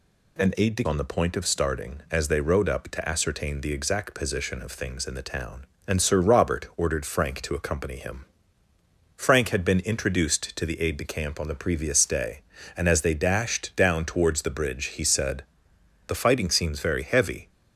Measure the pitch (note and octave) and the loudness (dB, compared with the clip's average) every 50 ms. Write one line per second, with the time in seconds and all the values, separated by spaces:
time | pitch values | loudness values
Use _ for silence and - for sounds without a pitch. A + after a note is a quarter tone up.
0 | _ _ _ _ _ _ _ - F#2+ F#2+ - - G#2 A2+ A2 - - D#2+ D2+ D2 | _ _ _ _ _ _ _ 2 2 2 4 4 2 2 2 0 0 0 0 0
1 | C#2+ - - E2+ E2+ E2+ F2 G2 F#2 - - - D2 C2+ C2+ - - - C#2 D2 | -2 -2 0 0 0 2 0 -2 -2 -2 0 0 0 0 0 -4 -6 -10 -12 -14
2 | - - - E2 D#2 D2 D#2+ D2+ C#2+ D2+ F2 G2+ G#2 E2 C2 - - - - - | -8 -2 -2 0 2 2 2 0 4 4 4 4 4 2 0 -2 -4 -8 -10 -6
3 | - - F#2 - - - C#2+ - - D2 D2 C#2+ C#2 D2 D2 C#2+ C#2+ - F#2+ G#2 | -6 -4 -4 -2 -2 -2 -4 -4 -4 -4 -4 -4 -4 -4 -4 -4 -2 -2 -2 -2
4 | - - - - D2+ C#2 C#2 C2 - - - B1+ B1+ C#2 - - C2 B1+ B1+ C2+ | -4 -8 -8 -6 -6 -4 -4 -6 -6 -6 -8 -10 -10 -12 -10 -8 -8 -8 -8 -8
5 | - - C2 B1+ B1 - - C2+ B1 - - B1+ - _ _ _ _ - G2 F#2 | -8 -8 -8 -8 -10 -8 -8 -8 -8 -8 -12 -16 -18 _ _ _ _ 0 2 2
6 | - - - F#2+ F2 G2+ A#2+ A#2 F2 - A#1 - - - - - E2+ E2 E2 D2+ | 4 6 6 6 8 8 8 8 6 4 0 -4 -6 -10 -4 -2 0 0 0 -2
7 | C#2+ - - F#2 D#2+ C#2 C2 - - - D#2+ - - - - C#2+ D2 C#2 C2 C2+ | -4 -2 -2 -2 -2 -2 -4 -8 -6 -6 -6 -6 -4 -6 -6 -6 -6 -8 -8 -10
8 | - - B1 C2 - _ _ _ _ _ _ _ _ _ _ _ _ _ _ _ | -10 -12 -12 -12 -16 _ _ _ _ _ _ _ _ _ _ _ _ _ _ _
9 | _ _ _ - - - C3+ C3 A#2 - - G2+ F2 F#2 F#2+ F#2 - A2 A2 - | _ _ _ -4 4 6 6 6 4 2 0 2 2 4 2 2 2 0 -4 -2
10 | - G#2 F2+ F2+ E2 C#2+ - - - - - - F2 D#2+ D#2+ - E2 E2 D2 C#2+ | -2 0 2 2 2 2 0 -4 -4 -10 -6 -6 -4 -4 -2 -2 -2 -2 -2 -4
11 | D2 - - D#2 D2+ D2+ D2 - D2+ D2+ D2+ - - F#2 F2 D2 D#2 D2+ C#2 - | -8 -6 -6 -6 -6 -6 -6 -6 -6 -6 -6 -4 -2 -2 -2 0 -2 0 2 2
12 | - - D#2+ C#2 A#1+ A1 - - _ _ _ - - - - - F2 F2 E2+ D#2+ | 2 2 0 -2 -2 -4 -8 -14 _ _ _ -20 -20 -12 -6 0 4 4 4 4
13 | - E2+ D#2+ D2 E2 F2+ F#2+ G#2+ A#2+ A#2+ - - - - _ - F#2+ F#2 E2+ D#2+ | 4 2 2 2 2 2 2 0 0 -2 -4 -6 -6 -6 _ 4 4 4 4 0
14 | D#2+ - - F2 E2+ E2 D2+ - - - C2+ - D2+ C2+ B1+ C2+ - - - - | -2 -2 0 2 2 4 2 0 -4 -4 -4 -2 -4 -4 -4 -6 -8 -10 -8 -2
15 | D2+ - - - C#2 C2+ - C2+ - _ _ _ _ _ _ _ _ _ _ _ | 0 0 2 2 0 -2 -4 -6 -10 _ _ _ _ _ _ _ _ _ _ _
16 | _ - G2+ - - A#2+ C#3 B2 G2 F2 - - F2+ D#2+ D2 - - E2+ C#2+ B1+ | _ -6 -6 2 4 2 4 4 2 0 0 0 0 0 -4 -2 -2 -2 -2 -2
17 | C2 - - C3 G2+ - B1 A#1 - _ _ _ _ _ _ | -2 2 2 2 2 2 -4 -10 -12 _ _ _ _ _ _